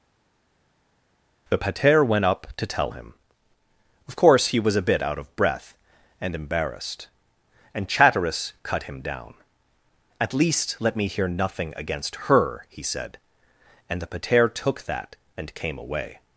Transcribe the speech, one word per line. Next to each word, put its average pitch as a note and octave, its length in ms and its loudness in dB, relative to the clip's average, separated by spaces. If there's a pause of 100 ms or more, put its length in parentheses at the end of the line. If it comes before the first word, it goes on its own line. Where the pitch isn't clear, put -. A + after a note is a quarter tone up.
(1500)
The G2 80 2
pater D3 460 4
went G#2+ 220 2
up - 220 0 (100)
to A2 80 -4
tell B1+ 260 -4
him. A1+ 240 -16 (920)
Of - 80 -16
course, D3 320 8
he A#2+ 120 2
was G#2 160 2
a G2+ 60 2
bit F2+ 200 2
out D2 180 -4
of - 160 -16
breath D2+ 400 -2 (440)
and F2+ 140 -4
embarrassed. D#2 760 -6 (680)
And G2+ 140 -4
Chatteris G#2 680 2 (100)
cut - 200 -4
him C2+ 180 -12
down. C2+ 340 -10 (840)
'At A#2 140 -2
least D#3 460 0
let - 160 -2
me G#2 140 -2
hear F#2+ 180 -2
nothing F2+ 480 -4
against - 540 -8
her,' D2+ 400 2
he - 140 -16
said. - 340 -8 (720)
And F2+ 120 -4
the F#2+ 60 -8
pater A#2 400 2
took - 360 -4
that - 340 -8 (200)
and D#2+ 160 -10
came D2 260 -8
away. C2+ 420 -8 (160)